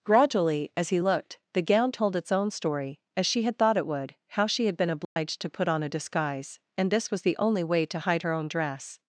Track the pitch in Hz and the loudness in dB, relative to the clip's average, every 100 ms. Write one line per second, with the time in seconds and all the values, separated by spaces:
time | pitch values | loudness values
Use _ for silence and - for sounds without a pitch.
0 | - 220 285 208 165 151 147 - 175 180 | 6 6 6 4 2 0 -2 -4 0 2
1 | 185 175 - - _ 185 170 208 254 - | 2 0 -2 -20 _ -4 2 4 2 0
2 | 208 180 - 190 202 - 165 147 135 143 | -2 -2 0 0 0 -2 -2 -2 -6 -10
3 | _ - 185 233 226 226 220 208 147 143 | _ -4 -2 0 -2 2 2 2 0 -4
4 | 135 - _ - 208 - 220 170 170 156 | -6 -12 _ -2 0 2 0 2 0 0
5 | - 165 156 - 156 - 175 160 151 156 | -4 -6 -6 -6 -8 -2 0 0 -2 -4
6 | - 170 151 139 139 - _ - 190 214 | -4 -2 -2 -6 -10 -18 _ -2 0 0
7 | - 196 185 - 214 208 165 170 160 165 | 0 0 0 2 2 2 2 0 0 -2
8 | 185 170 170 160 156 165 151 135 - - | -2 0 0 -2 -2 -2 -4 -6 -14 -18